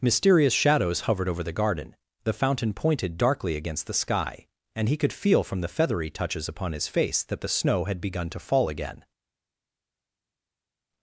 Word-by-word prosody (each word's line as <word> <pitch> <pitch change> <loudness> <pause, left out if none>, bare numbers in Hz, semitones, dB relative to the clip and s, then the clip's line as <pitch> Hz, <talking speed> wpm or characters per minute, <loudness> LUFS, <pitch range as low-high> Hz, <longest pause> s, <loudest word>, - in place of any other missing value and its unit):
Mysterious 150 - +6
shadows 145 -13 +3
hovered 95 -4 0
over 85 0 -3
the 80 0 -6
garden; 100 -4 -2 0.3
the 110 - 0
fountain 130 -5 0
pointed 100 - -1
darkly 120 - +1
against 75 0 -4
the - - -8
sky, - - -1 0.3
and 110 0 0
he 150 - +1
could 145 -2 0
feel 200 -1 +3
from 95 -1 -5
the 85 - -2
feathery 85 - -1
touches 80 +1 -4
upon 90 +1 -5
his 75 - -2
face - - +1
that - - -7
the - - -4
snow 90 - +2
had 95 -2 -4
begun 90 -3 -4
to - - -8
fall - - +2
again. - - -7
95 Hz, 175 wpm, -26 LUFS, 85-135 Hz, 0.3 s, Mysterious